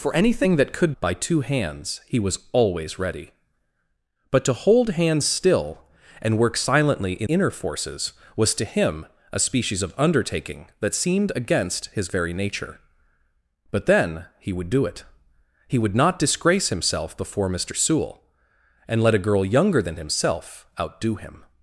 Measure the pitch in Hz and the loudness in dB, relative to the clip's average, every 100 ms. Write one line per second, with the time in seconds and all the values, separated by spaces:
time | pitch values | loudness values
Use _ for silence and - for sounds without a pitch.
0 | 143 160 226 233 190 165 - - 170 139 | 0 2 2 4 4 4 2 2 0 0
1 | 87 92 - 165 120 139 85 71 - - | -2 -2 0 0 0 -2 -2 -6 -10 -12
2 | _ 127 98 - - 123 110 85 78 - | _ 0 0 -4 -2 2 2 0 -6 -4
3 | 92 76 80 _ _ _ _ _ _ _ | -4 -6 -14 _ _ _ _ _ _ _
4 | _ _ _ 135 - 123 - 233 233 165 | _ _ _ 2 2 2 4 4 4 2
5 | 165 156 - - 185 131 73 78 _ _ | 2 2 0 0 2 2 0 -10 _ _
6 | - - 113 110 117 - - 139 147 - | -20 -6 0 4 2 2 2 2 2 0
7 | 95 92 107 175 156 - 85 73 - 69 | -2 -4 -2 0 0 -4 -8 -6 -8 -8
8 | - _ - - 110 - 110 208 160 78 | -10 _ -10 0 0 0 -2 0 0 -2
9 | 78 _ _ 98 - 131 - 95 92 101 | -12 _ _ -4 0 0 -2 -4 -4 0
10 | 156 151 - 80 73 73 - _ 104 - | 2 2 0 -6 -8 -14 -16 _ -4 -2
11 | 180 190 202 - 117 160 90 - - - | 0 0 0 -4 -2 -2 -2 -6 -6 -6
12 | 92 92 85 87 101 - - - _ _ | -4 -2 -2 -2 -4 -6 -10 -14 _ _
13 | _ _ _ _ _ _ _ 104 - 202 | _ _ _ _ _ _ _ -2 2 2
14 | 98 80 - _ - 90 87 127 120 - | 2 -6 -12 _ -6 -6 -2 0 -2 -6
15 | - _ _ _ _ _ _ 131 110 107 | -20 _ _ _ _ _ _ 0 2 2
16 | 160 180 143 - 170 190 - 90 - 80 | 2 2 0 2 2 2 0 -2 -2 -4
17 | 80 - 95 - 95 90 - - - 156 | -6 -8 -6 -2 -2 -2 -4 -2 0 0
18 | 80 - _ _ _ _ _ _ - 113 | 0 -8 _ _ _ _ _ _ -2 4
19 | 113 110 101 101 98 123 202 156 85 82 | 4 4 2 2 4 2 4 2 0 -6
20 | - - 156 82 - - _ - 80 - | -6 -2 -2 -2 -8 -20 _ -8 -8 -4
21 | 110 107 73 71 - _ | -4 -4 -10 -18 -20 _